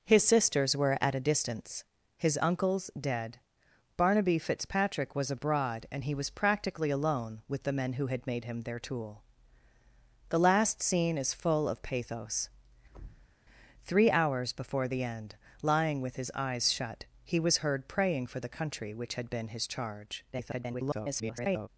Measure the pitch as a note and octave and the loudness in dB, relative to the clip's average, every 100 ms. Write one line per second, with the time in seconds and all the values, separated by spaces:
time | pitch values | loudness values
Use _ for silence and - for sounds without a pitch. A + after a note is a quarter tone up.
0 | - G#3+ - A3+ - C#3+ C3+ C#3 C#3 C3+ | 8 6 8 6 6 2 2 2 2 2
1 | C#3 C3+ C3 D3+ - A2 - - - _ | 2 2 2 2 0 -6 -8 -14 -16 _
2 | _ _ E3 C#3+ E3 F3+ F#3+ F#3+ - D3 | _ _ 0 2 0 2 0 0 -4 -6
3 | C#3 A#2+ A2+ - _ _ _ _ _ - | -2 -2 -4 -12 _ _ _ _ _ 0
4 | F3+ G#3 F3+ E3 - - - G3 G3 - | 4 4 4 2 0 -4 -2 -2 0 -2
5 | C3+ C#3 C3+ C3+ D3+ D3+ B2+ A2+ - C#3 | -4 -2 -2 -2 0 0 0 -4 -8 -6
6 | C3 C#3+ C#3 - G3+ G#3 G3 - D#3 C#3 | -4 -4 -4 0 0 0 -4 -2 -2 0
7 | D#3 C3+ A2+ A2 - C#3 C#3 C#3 B2+ B2+ | 0 0 -4 -10 -8 -4 -2 -2 -2 -2
8 | C3+ B2+ B2+ A#2+ A#2+ A#2 A2+ A#2+ - B2 | -2 -2 -4 -4 -4 -8 -6 -8 -6 -8
9 | G#2+ G#2 - _ - - - _ _ - | -8 -14 -20 _ -20 -20 -20 _ _ -20
10 | _ _ - E3 F3+ G3 A3 - - F3+ | _ _ 0 4 6 6 2 0 0 2
11 | E3 D#3+ C3 - E3+ D3+ D3 A2+ - B2+ | 2 0 -2 -2 0 2 0 -4 -4 -6
12 | A#2 A#2 A2 - - - - - - - | -4 -10 -6 -6 -6 -12 -20 -20 -20 -14
13 | - - - _ - - - - - F#3 | -14 -16 -20 _ -20 -20 -20 -20 2 6
14 | A3 D#3+ D#3 C3 B2 - B2+ C#3 B2+ B2+ | 6 6 2 0 -4 -6 -4 -2 0 -2
15 | B2 A2+ G#2+ - - - D3+ D3+ D#3+ C#3+ | -4 -6 -10 -16 -20 -4 2 2 2 0
16 | B2+ C3 B2+ - C3+ B2 - - A#2+ - | -2 -4 -6 -4 -4 0 0 0 -4 -8
17 | - - - E3+ E3 D#3+ D3+ C3+ - - | -16 -20 -2 2 2 2 2 -2 -2 0
18 | F#3+ C#3+ B2 C3 A#2+ - D#3 - G#2+ A2 | 0 0 -2 -6 -8 -6 -6 -4 -8 -8
19 | A#2+ - A#2 A#2+ A2+ A2+ - - A2+ G#2 | -6 -6 -4 -4 -4 -6 -6 -4 -4 -6
20 | G#2 - - B2+ - B2+ A#2+ B2 C3 G#2+ | -12 -14 -8 -10 -6 -6 -6 -4 -2 -2
21 | G#2+ C3+ A2 A#2+ B2 E3+ G2+ | -4 -4 -6 -4 -2 -2 -4